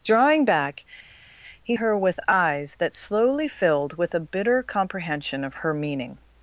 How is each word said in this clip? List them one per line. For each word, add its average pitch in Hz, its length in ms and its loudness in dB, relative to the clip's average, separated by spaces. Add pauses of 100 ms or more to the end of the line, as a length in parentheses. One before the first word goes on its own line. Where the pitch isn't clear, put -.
Drawing 269 420 4
back, 151 380 0 (800)
he 233 160 -2
her 220 240 0
with 190 320 0
eyes 151 460 2
that - 180 -2
slowly 269 560 0
filled 151 480 0
with 170 160 -2
a 170 80 -2
bitter 214 420 -2
comprehension 165 800 -4
of 135 120 -8
her 160 180 -2
meaning. 139 460 -6 (240)